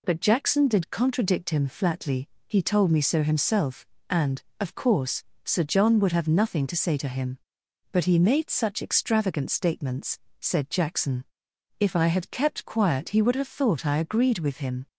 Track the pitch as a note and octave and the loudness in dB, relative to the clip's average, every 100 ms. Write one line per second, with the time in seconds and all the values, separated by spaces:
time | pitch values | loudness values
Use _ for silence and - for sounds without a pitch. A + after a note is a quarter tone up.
0 | - E3 - B3 - C#4+ C#4+ G#3 - - | -2 0 2 2 2 0 2 2 0 -2
1 | B3+ B3+ F#3+ F3 - D3+ C#3 - F3+ D#3+ | 0 0 0 -2 0 -2 -2 -2 -2 -2
2 | D3 C3 C#3 - _ G3+ - G#3 F#3 D#3 | -4 -4 -6 -18 _ -2 2 0 2 2
3 | C#3+ D#3+ D3 D#3 - G#3+ C#3 - - - | 2 0 0 0 0 0 -2 -6 -20 -20
4 | _ F3 C#3+ C3+ - _ F#3+ - B3+ F3+ | _ -2 0 -4 -8 _ -8 -2 0 0
5 | C3 - - - - - D3+ F#3+ A3 A3+ | -2 -8 -12 -16 -6 -4 0 2 4 4
6 | G3 E3+ D#3 E3 A3 D#3 C3+ E3 - D3 | 2 0 2 2 2 -2 -2 -4 -2 -2
7 | C3+ B2+ B2+ C3 _ _ _ _ _ F3+ | -2 -4 -6 -8 _ _ _ _ _ -2
8 | F3 E3+ F3+ D4 - - G#3+ - G3+ - | 2 4 4 2 -2 -4 -4 -4 -4 -4
9 | - A3 G3 D#3 C3+ - F3 - C3 B2+ | 0 0 0 -4 -4 -2 -2 -2 -4 -4
10 | - - - - - D#3+ C3+ - D3+ - | -6 -12 -14 -10 -4 -2 -2 -2 -2 -2
11 | C#3+ B2+ - _ _ _ _ _ G3+ E3+ | -4 -4 -6 _ _ _ _ _ 0 2
12 | E3 F3 - - D4+ - - A3+ G3 C3+ | 2 0 -4 -2 -2 -2 -6 0 2 0
13 | E3 G#3+ A3 C4 C#4 - C4 D#3 D3+ D3 | 0 0 2 0 -4 -2 0 2 0 0
14 | E3 A3 B3+ G#3 D3+ C#3 C3+ B2+ C3+ | 0 0 0 0 -2 -2 -4 -4 -8